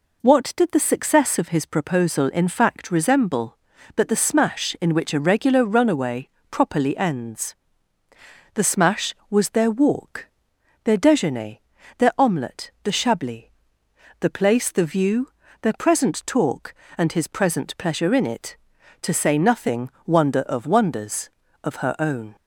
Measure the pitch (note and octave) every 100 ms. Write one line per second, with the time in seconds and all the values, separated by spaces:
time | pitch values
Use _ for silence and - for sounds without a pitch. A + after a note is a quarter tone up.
0 | _ _ A#3 C#4+ - - F4 D4+ - -
1 | - D#4 C4 - E3+ E3 - E3 - F3+
2 | F3 - C3+ E3+ F3 - A3+ - - E3+
3 | D#3 C#4 G3+ B2+ A2+ _ _ _ - -
4 | G3+ A3 - D4+ A#3+ - - - F3 E3
5 | - D3+ D3+ G#3 C4+ C4 A3+ A#3 A#3+ D3
6 | B2+ B2 C3 _ _ - - D#3+ C#3 -
7 | F3+ B2+ A#2 A2 - - _ _ _ _
8 | _ _ - - _ - F#3+ - E3+ G#3
9 | - - _ G#3 G3 A3+ A3+ A3 C#4+ -
10 | - - - _ _ _ _ _ - G#3+
11 | D4 D4+ E3+ B2 G#2+ G#2+ _ _ - -
12 | B3 - C4 E3+ A#2+ - - _ G#3 -
13 | B3+ G#3 B2 A2+ _ _ _ _ _ _
14 | - _ D#3+ - G3 A#3+ - - E3 F#3+
15 | F#3+ A3+ C4+ _ _ _ A3 - E4 E4
16 | A3 - - C4 D3+ - - _ - -
17 | E3 F3 - - F#3+ D#3 B2 - E3+ D3
18 | E3 C4 C#3+ A2+ - - _ _ _ _
19 | - - E3 D3+ G3 A#3 - A#2+ B2+ _
20 | - E3 D3 C3 - B2+ C#3 G#3+ G3 A2+
21 | G#2+ - - _ _ _ D3+ - C3+ -
22 | D#3 C3 G#2+ G2+